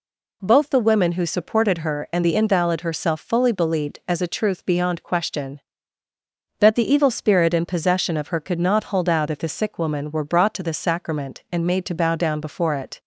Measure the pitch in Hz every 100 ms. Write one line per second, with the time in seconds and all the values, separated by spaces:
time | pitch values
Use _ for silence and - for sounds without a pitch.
0 | _ _ _ _ 185 254 294 262 214 220
1 | 175 175 170 - - 220 214 170 156 147
2 | - 175 170 214 214 185 175 165 170 160
3 | 170 156 - 240 254 202 165 160 147 -
4 | - 170 180 - 208 185 - 175 180 170
5 | - 175 - - 135 139 _ _ _ _
6 | _ _ _ _ _ _ 214 220 226 285
7 | 277 - - 190 165 165 170 175 165 185
8 | - 160 147 165 - 170 175 214 - 190
9 | 175 165 151 151 160 - 214 - 160 147
10 | 147 156 151 170 208 - 165 156 - 165
11 | - 151 139 - _ 175 170 185 180 170
12 | 165 165 160 151 151 - 165 143 - -